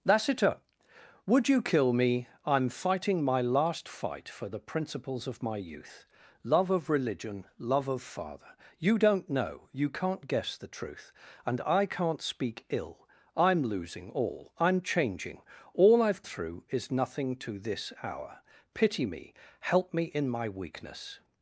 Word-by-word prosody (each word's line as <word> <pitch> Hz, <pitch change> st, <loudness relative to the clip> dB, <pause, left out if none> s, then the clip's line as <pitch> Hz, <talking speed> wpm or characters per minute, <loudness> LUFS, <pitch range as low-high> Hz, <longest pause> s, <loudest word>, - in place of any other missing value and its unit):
"Lassiter, 230 Hz, +5 st, +4 dB, 0.7 s
would 255 Hz, -1 st, +5 dB
you 270 Hz, -3 st, +6 dB
kill 140 Hz, -, +4 dB
me? 125 Hz, 0 st, +3 dB, 0.2 s
I'm 135 Hz, -3 st, +3 dB
fighting 185 Hz, +5 st, 0 dB
my 130 Hz, -1 st, +3 dB
last 140 Hz, +7 st, +1 dB
fight -, -, -7 dB
for -, -, -9 dB
the -, -, -10 dB
principles 140 Hz, -6 st, -5 dB
of 130 Hz, -1 st, -7 dB
my 110 Hz, -2 st, -3 dB
youth, 80 Hz, -7 st, -12 dB, 0.4 s
love 190 Hz, +1 st, +4 dB
of 180 Hz, -3 st, +1 dB
religion, 115 Hz, -, -2 dB
love 135 Hz, +3 st, +1 dB
of 130 Hz, -2 st, -2 dB
father. -, -, -12 dB, 0.2 s
You 210 Hz, +7 st, +4 dB
don't 210 Hz, -5 st, +4 dB
know, 135 Hz, -3 st, -3 dB
you 145 Hz, +1 st, -1 dB
can't 185 Hz, -2 st, -3 dB
guess -, -, -2 dB
the -, -, -15 dB
truth, -, -, -11 dB, 0.3 s
and 120 Hz, 0 st, -1 dB
I 200 Hz, +1 st, +4 dB
can't 165 Hz, -5 st, -2 dB
speak 115 Hz, -3 st, -4 dB
ill. -, -, -6 dB, 0.3 s
I'm 175 Hz, 0 st, +5 dB
losing 95 Hz, -8 st, -5 dB
all. -, -, -4 dB
I'm 185 Hz, +2 st, +4 dB
changing. 130 Hz, -, -1 dB, 0.3 s
All 220 Hz, +6 st, +9 dB
I've 200 Hz, -3 st, +1 dB
through 85 Hz, +2 st, -8 dB
is 130 Hz, -3 st, -3 dB
nothing 130 Hz, 0 st, -1 dB
to 115 Hz, -5 st, -8 dB
this -, -, -5 dB
hour. -, -, -9 dB, 0.3 s
Pity -, -, +2 dB
me, -, -, -10 dB, 0.3 s
help 180 Hz, 0 st, +2 dB
me 165 Hz, 0 st, +1 dB
in 145 Hz, -5 st, -2 dB
my 115 Hz, -3 st, -3 dB
weakness. 95 Hz, -5 st, -11 dB
140 Hz, 155 wpm, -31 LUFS, 120-185 Hz, 0.7 s, All